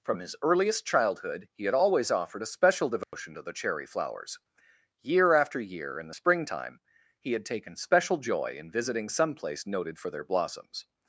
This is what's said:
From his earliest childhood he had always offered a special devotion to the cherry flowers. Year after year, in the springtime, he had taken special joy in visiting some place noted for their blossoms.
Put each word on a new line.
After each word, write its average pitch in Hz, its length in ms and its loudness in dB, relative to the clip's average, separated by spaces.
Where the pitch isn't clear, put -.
From 110 160 0
his 87 220 -10
earliest 185 440 2
childhood 92 680 0
he 104 120 -8
had 98 100 2
always 147 340 4
offered 101 320 -2
a 110 60 -6
special 185 420 4
devotion 92 460 -6
to 80 60 -12
the 82 120 -10
cherry 78 320 -4
flowers. 60 540 -6
Year 180 320 4
after 147 260 4
year, 80 400 -8
in 80 80 -10
the 80 80 -14
springtime, 82 680 -2
he 123 140 -2
had 107 100 -2
taken 104 320 -8
special 175 420 2
joy 82 400 -2
in 80 140 -14
visiting 113 380 -2
some 160 260 0
place 76 300 -8
noted 90 340 -4
for - 100 -6
their 76 140 -8
blossoms. - 640 -4